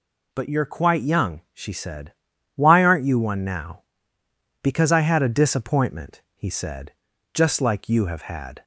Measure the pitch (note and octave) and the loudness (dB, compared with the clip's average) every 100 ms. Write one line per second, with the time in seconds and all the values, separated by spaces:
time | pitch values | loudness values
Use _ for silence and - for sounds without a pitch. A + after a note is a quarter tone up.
0 | _ _ _ - B2+ D3+ C#3+ - E3+ E3+ | _ _ _ -10 -4 -4 -4 -2 0 0
1 | B2+ E3+ G2+ D#2+ _ - - F#2+ F2+ D2+ | 0 0 0 -6 _ -14 -10 -8 -8 -10
2 | C#2+ _ _ _ _ - D3 F3 F3+ F3 | -14 _ _ _ _ 2 6 8 6 4
3 | C3+ B2 A2 G2+ F#2+ F2+ D#2+ E2 _ _ | 2 0 0 -2 -4 -6 -10 -16 _ _
4 | _ _ _ _ _ _ C#3 D3 D#3 E3 | _ _ _ _ _ _ -4 0 2 2
5 | D#3 D#3+ C3 A#2 D3 C3+ - C#3+ B2+ D#2+ | 2 2 0 2 2 0 0 0 0 -4
6 | C#2 - _ _ G2 - E2+ C#2 C#2 _ | -14 -18 _ _ -8 -6 -8 -8 -12 _
7 | _ _ _ - D#3+ - B2+ G#2 - A#2 | _ _ _ 0 0 2 0 -2 0 0
8 | F#2+ E2 - D#2+ C2+ - | 0 -4 -8 -10 -10 -14